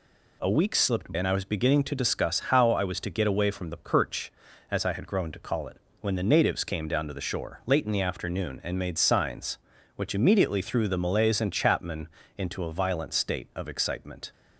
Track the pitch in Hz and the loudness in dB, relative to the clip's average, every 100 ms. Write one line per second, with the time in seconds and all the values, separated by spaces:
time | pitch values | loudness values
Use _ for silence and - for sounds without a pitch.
0 | _ _ _ _ 95 113 208 - - 113 | _ _ _ _ 2 4 2 0 0 0
1 | - 87 92 98 95 104 123 143 139 131 | -2 -2 2 0 0 2 4 4 2 -2
2 | 123 - 85 - - 131 120 98 98 90 | -2 0 0 0 2 4 6 4 0 -4
3 | 104 87 107 98 104 - 85 78 - 147 | -4 0 2 2 0 -2 -8 -8 0 0
4 | 85 - - _ - - _ 98 92 90 | 0 -6 -10 _ -20 -20 _ -2 -2 -4
5 | 85 98 82 78 - 85 71 - _ _ | -4 -4 -4 -8 -6 -4 -4 -12 _ _
6 | 104 92 95 151 110 - - 85 78 78 | -2 0 4 4 4 0 -4 -4 -2 -2
7 | 78 71 - 85 57 - - 143 107 104 | -4 -6 -6 -6 -6 -10 0 2 2 0
8 | 92 - 87 92 82 65 85 92 90 85 | 0 -2 -2 -2 -4 -6 -4 -2 -2 -2
9 | - 110 73 60 - - _ _ _ - | 2 2 0 -6 -10 -12 _ _ _ -8
10 | 95 98 139 214 143 98 - 123 104 92 | -4 2 4 6 4 0 0 0 2 0
11 | 90 101 110 107 107 - 113 98 85 78 | 2 2 2 2 -2 2 2 2 -2 -8
12 | 78 - - - 90 - 85 82 92 85 | -10 -14 -20 -6 -6 -4 -4 -2 0 -2
13 | 78 - - 76 - - 76 73 - 65 | -4 -4 -2 -4 -6 -10 -8 -4 -4 -4
14 | 73 67 - _ _ | -8 -14 -14 _ _